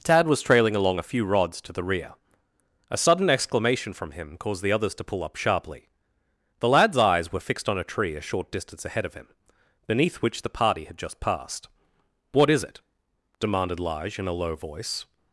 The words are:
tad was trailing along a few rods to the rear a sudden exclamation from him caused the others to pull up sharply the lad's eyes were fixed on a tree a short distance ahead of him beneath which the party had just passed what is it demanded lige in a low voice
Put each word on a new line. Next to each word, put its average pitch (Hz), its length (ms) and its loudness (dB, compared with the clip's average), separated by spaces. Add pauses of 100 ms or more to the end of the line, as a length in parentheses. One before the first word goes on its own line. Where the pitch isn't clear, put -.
tad 165 240 4
was 151 140 2
trailing 113 340 4
along 95 240 2
a 85 60 -4
few 120 220 -2
rods 92 360 2
to - 120 -16
the 90 100 -4
rear 90 300 -4 (760)
a 123 80 -4
sudden 180 320 4
exclamation 123 640 0
from 82 200 -10
him 76 240 -12
caused 98 260 -6
the 98 80 0
others 107 240 0
to - 80 -12
pull 92 220 -6
up 78 100 -10
sharply 85 540 -4 (720)
the 120 80 2
lad's 165 280 6
eyes 87 360 4
were 92 80 -4
fixed - 260 -6
on 101 100 0
a 87 60 -4
tree 87 320 -4
a 76 60 -10
short - 300 -6
distance - 340 -10
ahead 107 200 -4
of 87 100 -10
him - 120 -18 (600)
beneath 139 300 0
which - 260 -2
the - 80 -6
party 95 340 0
had - 140 -16
just - 200 -10
passed - 480 -6 (640)
what 143 200 6
is 147 120 2
it - 180 -14 (580)
demanded 92 400 0
lige 85 400 -4
in 95 80 -4
a 87 60 -4
low 85 220 -4
voice 78 520 -10 (260)